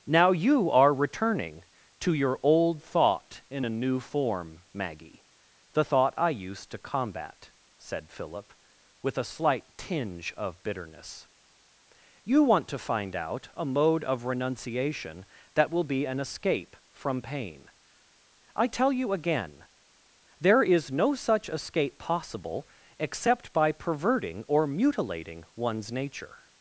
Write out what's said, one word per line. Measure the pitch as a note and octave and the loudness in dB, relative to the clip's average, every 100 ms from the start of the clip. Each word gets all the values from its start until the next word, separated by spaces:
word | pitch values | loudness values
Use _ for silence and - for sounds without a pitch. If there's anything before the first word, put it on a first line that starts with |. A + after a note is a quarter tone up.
"Now | - E3 F3+ | 4 6 6
you | F3+ G3+ C#4+ F3 | 6 4 4 6
are | B2 C#3 | 8 8
returning | C3+ C#3 - A3+ F#3+ E2 D#2 - _ _ _ | 6 0 0 0 0 -4 -8 -20 _ _ _
to | F#3 | -2
your | D#3 C3+ B2+ | 2 0 2
old | C#3+ D#3+ E3+ D#3 | 4 4 4 -2
thought | - F3 B2 F#2 _ - _ | -2 4 4 2 _ -20 _
in | C#3 | -6
a | A#2+ | -4
new | A2+ B2+ C3 | -2 -2 -2
form, | - D3 C3 F#2+ D#2+ D#2+ _ | -2 -2 0 -2 -6 -14 _
Maggie, | G2+ F#2 D#2 D#2+ - _ _ _ _ _ | -8 -8 -8 -18 -20 _ _ _ _ _
the | - | -2
thought | D3 C3+ C3 - | 2 2 2 0
I | E3+ | -2
used | A#2+ F#2 G2 - | -2 -8 -12 -12
to | - | -14
combat," | - C3+ A#2+ E2+ D2+ - - _ _ _ | -6 -4 -4 -8 -12 -16 -20 _ _ _
said | - E2+ D#2 | -10 -10 -10
Philip, | - D#2+ F2 - - _ _ _ _ | -12 -10 -10 -14 -20 _ _ _ _
with | C3 C3 | -6 -4
a | |
slight | A#2+ - D#3 C3 _ | -8 -2 0 0 _
tinge | - - E3 A2 F2 - | -18 -6 -4 -4 -8 -12
of | - G2+ E2+ | -8 -8 -6
bitterness. | G#2+ F#2 D#2+ D#2 - - - _ _ _ _ _ _ _ _ _ | -8 -8 -10 -16 -18 -18 -20 _ _ _ _ _ _ _ _ _
"You | - C#4+ | 2 4
want | C#4+ F#3 - | 6 4 2
to | C3+ | -8
find | - A2+ G2 | -2 -2 -2
out | F2+ E2 A2+ - - | -6 -6 -8 -8 -8
a | |
mode | D3 C3+ D#3 D#3+ | -2 2 2 2
of | C#3+ B2+ A#2+ | -2 -4 -2
renunciation | B2+ B2+ B2 B2 A#2+ C#3+ D3+ - E2 G2+ - - | -4 -4 -6 -6 -4 -4 -4 -12 -14 -18 -20 -4
that | - C#3+ | 0 2
will | E3+ | 0
be | D3+ C3+ | 0 -2
an | C3+ C3 | -2 -4
escape | C3+ - G3 B2 E2+ - _ | -6 -4 -2 -2 -4 -20 _
from | - C#3+ B2+ | -8 -6 -4
pain. | A#2+ C#3+ G2+ D2 C#2 _ _ _ _ _ _ _ _ | -6 -8 -8 -12 -20 _ _ _ _ _ _ _ _
I | - B3 | -2 -2
tell | - C4 | 2 0
you | B3+ B3+ | 2 -2
again, | F#3+ E3 C#3+ E2 C#2+ - _ _ _ _ _ _ _ | 0 0 -2 -2 -12 -20 _ _ _ _ _ _ _
there | E3+ A#3+ | 4 6
is | A#3 F3 D3 | 6 2 2
no | C3+ A#3 | 0 2
such | C4+ - A3 - | 0 0 0 0
escape | D#3+ - E3 C#3+ _ | -8 -4 -2 -2 _
possible | - E3+ - G#2 E2 G2 - - - - | -4 -4 -4 -10 -6 -8 -8 -20 -20 -6
except | D#3 - A#3+ B3 - | -6 -2 0 0 0
by | D#3+ D#3 | 2 2
perverting | - - D3+ F3 B3+ F#2 F2+ - | 0 -4 0 0 0 -2 -8 0
or | D3 D3+ | 2 2
mutilating | C#3+ C#4 C#4+ A#2+ E2+ E2 E2 D#2+ | 2 0 0 -4 -4 -8 -12 -14
one's | - A#2+ A2 G#2 | -4 -2 -2 -6
nature. | B2 C#3 - - - _ _ | -6 -6 -8 -16 -18 _ _